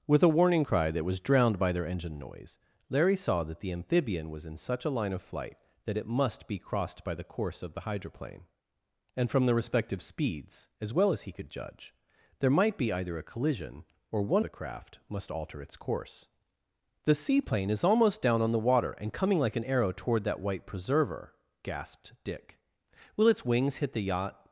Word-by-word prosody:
With 150 +1 +6
a 175 - +10
warning 170 0 +6
cry 80 - +2
that 80 -1 -2
was 95 +1 -1
drowned 120 -2 +4
by 95 -2 +3
their 90 -1 -2
engine 85 -3 -5
noise, 65 -3 -14 0.3
Larry 170 +8 +4
saw 90 - 0
that 80 +1 -9
the 95 +1 -5
amphibian 90 - 0
was 75 +1 -10
in 80 -1 -10
such 125 +9 -4
a 155 - 0
line 110 -8 -1
of 95 - -5
flight - - -9 0.3
that 105 - -2
it 105 - -4
must 125 +1 -1
be 100 -3 -4
crossed - - -5
by - - -3
the - - -8
course - - -5
of - - -9
the - - -7
hydroplane, - - -8 0.7
and 125 -1 0
from 130 +2 +4
the 120 - +5
respective 115 -1 0
speeds, 75 -3 -5
as 105 +1 -6
well 195 +4 +5
as - - -3
he 95 - -9
could 85 - -12
judge, - - -11 0.5
there 135 0 +4
might 195 +10 +4
be 120 -5 0
either 90 -2 -3
a 80 - -7
collision 125 - -3 0.3
or 105 -2 0
one 100 - +3
the - - -6
craft - - -11
must 100 -1 -6
alter 80 -2 -7
its - - -13
course. - - -6 0.8
"The 150 - +6
seaplane 150 - +1
is 105 0 0
almost 215 +2 +5
down 115 -2 +3
on 115 0 +2
the 115 - +3
water, 125 +2 +3
and 105 +1 -6
coming 190 -1 +2
like 140 - +1
an 115 - -1
arrow 125 -7 +2
toward 100 +3 -1
that - - -2
white 95 -2 -4
preserver!" 130 +10 -1 0.3
gasped - - -8
Dick. - - -9 0.6
"Will 215 - +5
its 225 - +5
wings 130 +3 +2
hit 145 -3 -3
the 110 - -1
yacht?" 95 0 -3
115 Hz, 205 wpm, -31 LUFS, 90-140 Hz, 0.8 s, a